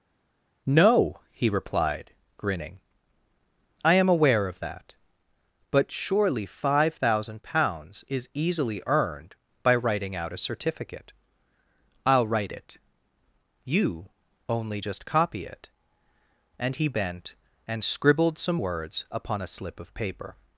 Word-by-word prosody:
"No," 175 Hz, -, +6 dB
he 115 Hz, -, 0 dB
replied, 100 Hz, -2 st, -2 dB, 0.2 s
grinning. 95 Hz, -2 st, -5 dB, 1.0 s
"I 165 Hz, +3 st, +7 dB
am 190 Hz, 0 st, +5 dB
aware 135 Hz, -, +5 dB
of 90 Hz, -, -10 dB
that. -, -, -10 dB, 0.8 s
But 140 Hz, 0 st, +3 dB
surely 190 Hz, -, 0 dB
five 145 Hz, +7 st, +1 dB
thousand 110 Hz, -2 st, 0 dB
pounds 100 Hz, -, -2 dB
is 130 Hz, -2 st, -4 dB
easily 145 Hz, -, -2 dB
earned -, -, -1 dB, 0.3 s
by 125 Hz, -1 st, +6 dB
writing 105 Hz, -5 st, -2 dB
out 85 Hz, -1 st, -5 dB
a -, -, -9 dB
certificate. -, -, -4 dB, 0.9 s
I'll 130 Hz, -3 st, +5 dB
write 110 Hz, -3 st, -1 dB
it -, -, -14 dB, 0.9 s
you 85 Hz, +3 st, -1 dB, 0.4 s
only 110 Hz, -3 st, -3 dB
just 100 Hz, -1 st, -5 dB
copy 160 Hz, +2 st, 0 dB
it," -, -, -16 dB, 0.9 s
and 125 Hz, +1 st, -2 dB
he 155 Hz, +1 st, +1 dB
bent 90 Hz, -, -5 dB, 0.3 s
and 115 Hz, -1 st, -3 dB
scribbled 160 Hz, +6 st, +4 dB
some 175 Hz, -2 st, +1 dB
words 85 Hz, -, -3 dB
upon -, -, -5 dB
a -, -, -4 dB
slip -, -, -3 dB
of 90 Hz, +3 st, -15 dB
paper. 100 Hz, -5 st, -7 dB
115 Hz, 120 wpm, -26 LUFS, 100-150 Hz, 1.0 s, I